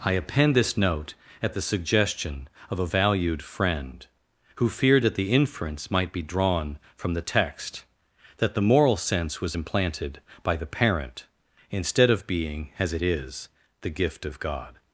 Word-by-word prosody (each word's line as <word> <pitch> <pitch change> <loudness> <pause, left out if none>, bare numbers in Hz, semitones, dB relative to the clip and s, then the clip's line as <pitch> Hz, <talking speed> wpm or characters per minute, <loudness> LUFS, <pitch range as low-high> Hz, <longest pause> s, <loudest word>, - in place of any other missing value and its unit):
I 95 - +2
append 145 +10 +3
this 120 -1 +3
note 85 -7 0 0.3
at - - -1
the - - -4
suggestion 100 -7 0 0.2
of 95 - -3
a 90 - 0
valued 90 -3 +2
friend, 80 -9 -3 0.5
who 120 - +2
feared 135 +1 +5
that 115 - +2
the 95 +4 -1
inference 85 - 0
might 95 -2 +1
be 90 - -4
drawn 85 -3 -1 0.2
from 85 -1 -4
the 85 - -2
text - - -1 0.6
that - - +1
the 105 - -1
moral 130 +4 +6
sense 85 -7 -2
was - - -3
implanted 85 -4 -3 0.2
by 85 -2 +1
the 85 - -7
parent 85 - -1 0.4
instead 120 +6 +4
of 100 -4 +1
being, 80 -4 -4
as 95 -3 -1
it 85 0 -4
is, 80 -7 -3 0.3
the - - -4
gift - - -3
of - - -8
God. - - -6
90 Hz, 165 wpm, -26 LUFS, 80-105 Hz, 0.6 s, moral